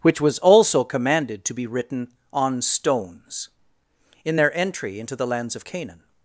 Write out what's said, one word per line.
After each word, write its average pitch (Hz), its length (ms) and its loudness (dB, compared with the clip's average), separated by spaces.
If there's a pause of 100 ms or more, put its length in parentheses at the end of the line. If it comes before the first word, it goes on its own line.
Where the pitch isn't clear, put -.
which 160 200 4
was 147 180 2
also 185 440 6
commanded 123 600 -2
to - 80 -6
be 120 140 -6
written 120 420 -6 (220)
on 135 300 -2
stones, - 880 -4 (760)
in 160 140 -2
their 147 200 2
entry 160 440 -4
into 117 160 -10
the 127 120 -2
lands 120 280 -4
of 110 120 -14
Canaan. 110 380 -10 (220)